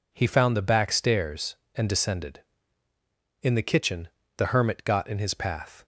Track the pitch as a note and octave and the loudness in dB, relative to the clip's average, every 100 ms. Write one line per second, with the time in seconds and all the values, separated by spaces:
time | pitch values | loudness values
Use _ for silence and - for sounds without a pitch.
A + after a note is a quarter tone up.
0 | _ - A#2+ C#3 B2 A2 F#2+ A2 G#2 - | _ -2 2 4 4 2 2 2 2 0
1 | B2 A2 D#2 D2+ - - _ - A2 G2 | 2 0 0 -6 -12 -12 _ -4 -2 0
2 | - F#2 D2 - _ _ _ _ _ _ | -2 -4 -8 -14 _ _ _ _ _ _
3 | _ _ _ _ C3 A#2 - D#3+ - F2 | _ _ _ _ 0 0 2 0 0 -6
4 | F2+ _ _ - G#2 B2+ A2+ - - G2+ | -10 _ _ -4 2 2 2 -2 0 0
5 | - G2+ G#2 - G2 D#2 - - | 0 -4 -4 -4 -4 -6 -10 -20